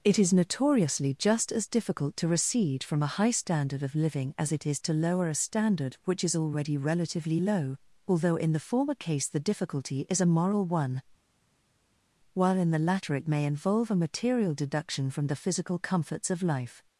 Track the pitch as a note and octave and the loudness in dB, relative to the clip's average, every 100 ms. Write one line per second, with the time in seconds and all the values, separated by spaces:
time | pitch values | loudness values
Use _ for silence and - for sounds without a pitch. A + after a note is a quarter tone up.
0 | G#3 G#3 F3+ F#3 E3+ - C#4 C4+ D#3 - | 4 4 6 4 2 2 2 4 2 0
1 | C#3 C#3 G3+ A3+ - A3+ - A#3 - E3+ | -2 0 2 2 0 -4 0 -2 -2 -2
2 | C#3+ - E3 E3+ - B3 F3 C3 - D3+ | -4 -2 0 2 0 0 0 -2 -2 0
3 | D3 - A3 A#3 - D#3+ C#3 C#3 C#3 D3+ | 0 2 0 0 -2 -2 0 -2 -2 0
4 | D#3 C#3+ C3 - D3+ D3+ D3+ C#3+ - D#3 | 0 0 -4 -4 -2 -2 -2 -2 0 0
5 | E3 F3+ E3+ D3 - A3 G#3+ F3 C3+ - | 2 0 0 -2 -2 0 2 0 -2 -4
6 | - F#3 F3 E3 D#3 D3 D3 D3 C#3+ E3+ | -4 0 0 0 0 -2 -2 -2 0 0
7 | E3 F3 D#3 D#3+ F#3 G3+ C3+ C3+ - - | -2 -4 -2 0 0 0 -2 -6 -14 -14
8 | - F3 F3 E3 D#3+ D#3 - B3 C#4+ - | -2 2 2 2 0 0 0 -2 0 -4
9 | - D3 - D3+ D3+ G#3 F#3 C#3+ - C3+ | -2 -2 -2 -2 -2 -2 -4 -4 -4 -6
10 | - F#3 F3+ E3 F#3 G#3 F3+ E3+ C3 B2+ | -2 2 4 4 2 0 0 0 -2 -4
11 | - - _ _ _ _ _ _ _ _ | -8 -20 _ _ _ _ _ _ _ _
12 | _ _ _ F#3 F#3 F#3 E3+ D#3 E3 F#3+ | _ _ _ 0 2 4 2 2 2 0
13 | - C#3+ D#3+ D3 D3 D3 F#3+ G#3+ A3+ F#3+ | 0 -4 0 0 0 -2 0 0 0 0
14 | E3 - A#3+ B3 G3 D3 C#3+ D3+ - - | 0 -2 0 0 0 -2 -2 -4 -4 -4
15 | C3+ D3+ C#3+ C#3+ G3 F3+ - F3 - F3+ | -4 -2 -2 -2 -2 -4 -4 -6 0 -2
16 | D3 - - F#3 F3+ C3+ B2 - _ | -2 -6 -4 -2 0 -2 -4 -12 _